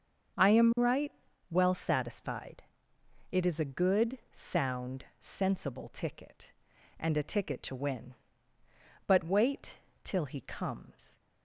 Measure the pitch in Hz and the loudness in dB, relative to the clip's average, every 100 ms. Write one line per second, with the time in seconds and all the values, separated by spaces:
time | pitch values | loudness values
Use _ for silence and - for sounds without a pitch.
0 | _ _ _ - 196 220 233 233 240 254 | _ _ _ 2 4 6 6 4 2 0
1 | 196 _ _ _ _ 170 185 185 - 135 | -2 _ _ _ _ 2 4 2 0 0
2 | 117 - - 120 - - _ _ _ _ | 0 -8 -8 -8 -10 -18 _ _ _ _
3 | - - - 180 175 160 147 131 180 202 | -20 -20 -2 0 0 0 -4 0 2 4
4 | 226 254 _ - - 170 135 127 127 131 | 0 -2 _ -12 -2 0 0 -2 -6 -8
5 | - _ - - 190 190 139 127 - - | -10 _ -6 0 0 0 -2 -6 -12 -6
6 | 156 - - - - _ _ _ _ - | -6 -6 -20 -18 -20 _ _ _ _ -6
7 | 160 151 147 208 190 131 - 127 143 127 | -2 0 0 -2 -2 -6 -6 -4 -4 -4
8 | 135 - _ _ _ _ _ _ - - | -10 -20 _ _ _ _ _ _ -20 -16
9 | - 185 165 196 262 277 - - _ _ | 4 4 6 4 4 0 -10 -16 _ _
10 | - 185 147 139 - - 170 120 - - | -2 -2 -2 -6 -8 -6 -6 -6 -12 -18
11 | - - _ _ | -20 -20 _ _